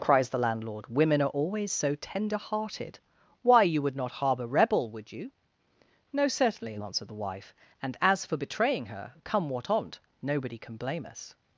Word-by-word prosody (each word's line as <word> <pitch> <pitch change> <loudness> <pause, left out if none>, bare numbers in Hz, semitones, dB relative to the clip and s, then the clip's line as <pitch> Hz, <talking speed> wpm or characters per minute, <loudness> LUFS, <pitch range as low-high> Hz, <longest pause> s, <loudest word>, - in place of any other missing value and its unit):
cries 130 -3 +5
the 130 - -2
landlord, 115 -3 -2
"women 150 +4 +4
are 140 - +3
always 195 +8 -2
so 145 -5 +1
tender 210 +7 -3
hearted. 215 +1 -6 0.4
Why, 240 -2 +9
you 160 -6 +2
would 140 -2 -1
not 125 -2 -4
harbour 130 -4 0
rebel, 150 - +4
would 110 0 -13
you?" 265 - -10 0.8
"No, 285 0 +3
certainly," 225 - 0
answered 105 -2 -4
the - - -14
wife; 100 -2 -8 0.3
"and 130 -2 -5
as 190 0 +5
for 160 - -2
betraying 220 - 0
her, - - -11
come 200 -8 0
what 125 -1 -5
on't, - - -1 0.2
nobody 130 -3 -3
can 115 +1 -13
blame - - -5
us. - - -13
140 Hz, 175 wpm, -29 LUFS, -, 0.8 s, Why